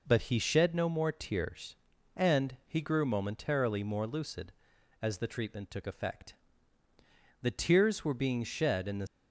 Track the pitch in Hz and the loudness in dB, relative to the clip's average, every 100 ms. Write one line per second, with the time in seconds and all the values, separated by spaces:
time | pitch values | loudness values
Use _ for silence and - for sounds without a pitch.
0 | - 117 - 117 - 156 170 170 170 165 | 2 2 2 -2 2 4 4 2 -2 0
1 | 160 - - 95 - - - - _ _ | -2 -4 -4 -2 -2 -8 -18 -20 _ _
2 | _ - 185 143 135 131 _ 160 151 156 | _ 0 4 4 2 -6 _ -4 0 2
3 | 143 104 98 110 - 143 123 104 104 104 | 4 2 0 -4 -2 2 2 0 0 -2
4 | 110 151 156 - 87 - _ _ _ _ | -2 -4 -6 -8 -12 -16 _ _ _ _
5 | 110 101 117 - 110 104 98 101 101 - | -4 -2 -4 -4 -6 -6 -8 -8 -8 -6
6 | 95 - - - _ _ _ _ _ _ | -6 -6 -18 -20 _ _ _ _ _ _
7 | _ _ _ _ 123 - - 180 214 202 | _ _ _ _ -4 -2 4 6 6 2
8 | 156 123 135 120 113 - 156 95 95 101 | -4 0 0 0 -4 -2 0 0 -2 -4
9 | 95 _ _ | -6 _ _